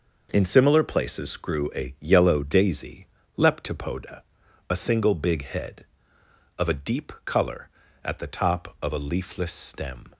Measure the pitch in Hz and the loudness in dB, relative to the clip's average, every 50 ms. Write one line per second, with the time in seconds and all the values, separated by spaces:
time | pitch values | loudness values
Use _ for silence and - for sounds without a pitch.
0 | _ _ _ _ _ _ - 101 95 - - 131 131 143 147 156 151 - - - | _ _ _ _ _ _ 2 2 4 6 6 6 6 6 4 4 2 0 -2 -2
1 | 64 60 - - - - - - - - 82 76 71 71 - 73 64 64 65 _ | -2 0 -2 -2 -2 -4 -4 -4 -6 -4 -2 -2 -2 -4 -4 -6 -8 -8 -10 _
2 | 73 80 92 90 90 90 80 73 71 73 - 92 101 98 76 - - - - - | 2 4 6 6 6 6 4 2 0 2 2 4 4 4 0 -2 -6 -8 -14 -18
3 | - _ _ _ _ _ _ - 160 165 - - - - 85 - - 73 64 67 | -20 _ _ _ _ _ _ 2 2 2 2 0 -6 -6 -6 -6 -6 -8 -8 -8
4 | 65 - - - _ _ _ _ _ _ _ _ _ _ 92 - - - 117 113 | -10 -14 -16 -18 _ _ _ _ _ _ _ _ _ _ 0 2 4 4 2 4
5 | 104 107 101 80 76 90 82 71 69 - - 82 64 - - - - _ _ _ | 4 2 2 2 0 0 0 0 -4 -6 -6 -6 -6 -8 -14 -18 -20 _ _ _
6 | _ _ _ _ _ _ _ _ _ _ _ - 87 85 78 69 69 - 117 147 | _ _ _ _ _ _ _ _ _ _ _ -4 -2 -2 -2 -2 -2 -4 -4 -4
7 | - - - - _ - - 117 78 60 57 58 - _ _ _ _ _ _ _ | -4 -10 -20 -14 _ 0 0 0 0 0 -6 -12 -14 _ _ _ _ _ _ _
8 | _ - 76 - - 76 - - 98 90 87 85 _ - - _ - 73 73 73 | _ -8 -6 -6 -8 -10 -4 -2 0 0 0 0 _ -14 -12 _ -6 -4 -4 -4
9 | 71 73 87 92 92 - - - 90 - - - - - - - 78 65 64 58 | -4 -2 -2 -4 -4 -6 -6 -6 -4 -4 -2 -2 -2 -4 -4 -6 -10 -10 -10 -14
10 | 53 - - | -18 -20 -20